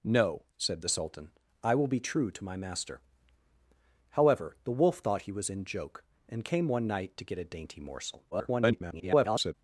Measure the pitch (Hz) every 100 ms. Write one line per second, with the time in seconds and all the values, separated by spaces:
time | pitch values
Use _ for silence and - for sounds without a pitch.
0 | 110 120 98 73 _ _ - 87 85 -
1 | 80 - 76 _ _ _ 113 127 143 127
2 | - 165 110 - 95 92 95 90 - 62
3 | _ _ _ _ _ _ _ _ _ _
4 | _ - 147 131 80 - - 123 175 170
5 | - 101 - 101 98 98 92 95 73 -
6 | _ _ _ 113 - 170 165 120 110 101
7 | 95 - 95 90 82 82 78 - 73 67
8 | - - _ - - 123 117 113 87 82
9 | 90 147 113 113 90 82